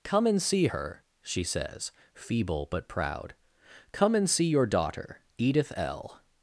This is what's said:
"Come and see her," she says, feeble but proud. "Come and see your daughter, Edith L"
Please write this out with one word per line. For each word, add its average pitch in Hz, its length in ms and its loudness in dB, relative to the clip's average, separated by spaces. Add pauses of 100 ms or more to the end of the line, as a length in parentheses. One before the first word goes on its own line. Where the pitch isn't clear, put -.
"Come 220 220 2
and 208 160 4
see 185 260 2
her," 73 380 -4 (180)
she - 220 -4
says, - 480 -6 (240)
feeble 87 560 -2
but 85 160 -4
proud. 73 480 -6 (560)
"Come 214 240 2
and 202 140 2
see 170 180 2
your 143 200 4
daughter, 85 540 -2 (160)
Edith 135 400 2
L" - 440 -6 (220)